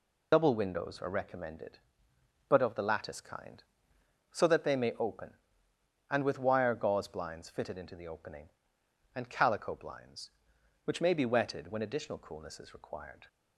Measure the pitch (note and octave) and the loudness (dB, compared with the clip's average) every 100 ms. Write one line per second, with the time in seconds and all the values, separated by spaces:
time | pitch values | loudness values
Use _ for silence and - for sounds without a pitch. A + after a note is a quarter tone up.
0 | _ _ _ D#3+ D#3 A2 G2 F2 - E2 | _ _ _ 6 6 4 0 -2 -6 -8
1 | F2+ F#2+ F#2 F#2 D#2+ D#2+ - - _ _ | -4 -4 -4 -10 -10 -10 -14 -18 _ _
2 | _ _ _ _ _ C#3 B2 G#2 G2+ G#2+ | _ _ _ _ _ 4 4 0 0 -2
3 | - - - - - - _ _ _ _ | -4 -12 -12 -14 -14 -20 _ _ _ _
4 | _ _ _ - E3+ D#3+ D3+ C3+ A#2 - | _ _ _ 2 6 6 4 2 0 0
5 | A2+ - - - _ _ _ _ _ _ | -4 -4 -16 -18 _ _ _ _ _ _
6 | _ C#3+ C3+ C3+ C3 C3 B2 A2 G#2+ G2+ | _ 0 0 0 2 4 4 2 0 0
7 | - G2 E2+ E2 - - A2+ F#2 E2+ F2 | -2 -8 -6 -8 -10 -8 -6 -8 -10 -12
8 | E2+ D#2+ - D2 D2+ _ _ _ _ _ | -12 -12 -12 -14 -16 _ _ _ _ _
9 | _ C3 A#2+ - C3+ G2+ - D#2+ D#2 B1 | _ -10 -8 2 4 4 -4 -8 -10 -14
10 | B1+ B1+ - _ _ _ _ _ - D3 | -18 -18 -18 _ _ _ _ _ -6 0
11 | B2+ E3 A#2+ A#2 G#2 E2 D#2 G#2+ G#2+ D3 | 2 2 4 4 2 -4 -6 -6 -4 -6
12 | - E2+ - D#2 D#2 - - - - D2+ | -6 -12 -10 -14 -14 -16 -18 -20 -12 -12
13 | C#2+ B1+ - _ _ | -12 -16 -20 _ _